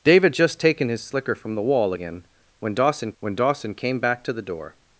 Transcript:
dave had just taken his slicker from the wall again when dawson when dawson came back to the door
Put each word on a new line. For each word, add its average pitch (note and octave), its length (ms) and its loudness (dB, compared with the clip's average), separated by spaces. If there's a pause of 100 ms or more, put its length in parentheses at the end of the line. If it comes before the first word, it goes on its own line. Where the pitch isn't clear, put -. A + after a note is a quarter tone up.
dave F3+ 200 8
had E3+ 100 4
just E3 260 2
taken D3+ 300 2
his A#2 140 -4
slicker C3 320 -4
from A2 200 -8
the G#2+ 60 -4
wall A2 320 2
again F2 320 -8 (380)
when G#2+ 140 -4
dawson B2 360 0 (100)
when G2+ 140 -6
dawson B2 380 -2
came B2+ 240 -4
back A#2+ 260 -4
to C3 80 -6
the A2+ 100 -8
door E2 340 -10 (240)